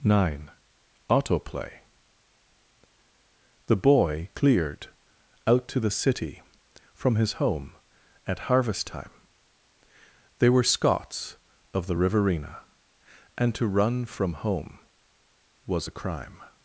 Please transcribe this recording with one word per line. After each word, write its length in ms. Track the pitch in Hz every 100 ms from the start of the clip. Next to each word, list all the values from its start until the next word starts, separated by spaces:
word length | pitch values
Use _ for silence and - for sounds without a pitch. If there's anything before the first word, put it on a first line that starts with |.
Nine 460 | 104 104 90 73 76 - _ _ _ _ -
Autoplay 680 | 123 - 85 - 69 - - _ _ _ _ _ _ _ _ _ _ _ _ _ _ _ _ _ _ -
The 80 |
boy 560 | 104 131 139 85 76 85
cleared 540 | - 135 110 76 - - _ _ _ _ _
out 240 | - 123 -
to 120 | 127
the 100 | 110
city 500 | - 139 - 76 - _ _ _ - _
from 220 | _ 131 110
his 180 | 110
home 420 | - 139 78 67 - _ _ _ _ -
at 220 | 92 -
harvest 380 | 127 120 110 -
time 260 | 73 - _ _ _ _ _ _ _ _ _ - _ _ _
They 100 | 120
were 160 | 127
Scots 720 | 120 - 139 92 - - - - _ _ _
of 120 | 98 90
the 120 | 85
Riverina, 680 | 90 107 101 82 73 80 - _ _ _ _ - _ -
and 160 | 120 113
to 100 | 113
run 380 | 98 107 123
from 300 | 120 - 92
home 440 | 82 110 90 - - _ _ _ _ _ _ _ _ -
was 220 | 87 80
a 100 | -
crime. 460 | 95 76 53 76 - _